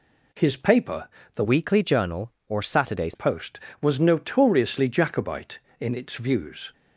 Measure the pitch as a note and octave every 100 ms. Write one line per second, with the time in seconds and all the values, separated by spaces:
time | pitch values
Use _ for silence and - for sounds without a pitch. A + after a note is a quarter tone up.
0 | _ _ _ - D#3 - - A#3+ - D#2
1 | - - - - G#2+ C#3 - G3+ G3 B2+
2 | F2+ E2+ A2+ _ _ G#2 - D3+ C3+ F2+
3 | E2 - D3 E2+ - - - - D3 C3+
4 | E3+ E3 - - C4+ D#3+ A2 - C3 B2
5 | D#3+ - F#2 C#2+ - - _ _ A#2 B2
6 | B2+ - A#2 A#2+ D2+ - - _ _